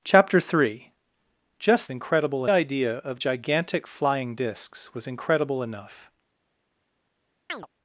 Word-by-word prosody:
CHAPTER 195 -1 +7
three 140 -8 0 0.7
Just 220 - +4
incredible 140 +1 -1
idea 140 - +1
of 130 -2 -9
gigantic 150 +7 -1
flying 135 -4 -2
disks 115 -5 -4
was 120 - -9
incredible 140 0 -1
enough. 105 -3 -12
135 Hz, 90 wpm, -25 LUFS, 125-160 Hz, 0.7 s, CHAPTER